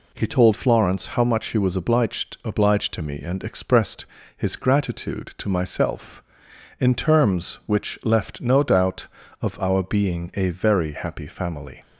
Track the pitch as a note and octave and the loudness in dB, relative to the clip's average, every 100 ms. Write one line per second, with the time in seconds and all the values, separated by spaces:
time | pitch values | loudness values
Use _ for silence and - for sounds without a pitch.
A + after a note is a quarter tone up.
0 | _ - A2 - A#2 G#2 B2+ A#2 F#2+ F#2+ | _ -6 -2 4 4 4 2 4 2 0
1 | - - A#2+ A2+ - G#2+ G2 F#2 F2+ A#2+ | -2 0 0 0 -2 0 0 0 0 0
2 | A2+ - - - A2+ G#2 G#2 G#2 - - | 0 -4 -10 -8 -6 2 2 2 -2 -6
3 | D2+ C#2+ D2+ F#2 - - - A#2+ G#2 - | -6 -6 -6 -6 -6 -8 2 4 4 -6
4 | - - - _ G2+ - B2+ C#3 - - | -12 -18 -20 _ -4 -2 0 0 0 -8
5 | - D#2 - - G#2 F#2 F2+ - C3 - | -6 -8 -10 -8 -4 -2 -2 0 0 -2
6 | - - _ _ _ - - - B2+ B2 | -12 -20 _ _ _ -20 -20 0 0 2
7 | - D#3 B2 F2+ - - - G#2 - - | 2 4 4 0 -4 -10 -2 0 0 -6
8 | - A2 - - B2 C3+ C#3+ F#2+ F#2 - | 0 0 0 -6 0 2 4 4 2 -2
9 | - - - - G#2+ - F#2+ F#2+ F#2 G#2 | -18 -20 -20 -6 -6 -2 0 0 2 0
10 | G2 F2 E2+ - F#2+ F2 G#2+ G2+ D#2 D2+ | 0 -2 -4 -2 -2 0 2 2 0 -4
11 | E2+ - D2 - F2+ D2+ C#2+ - _ | -8 -8 -12 -6 -6 -6 -10 -16 _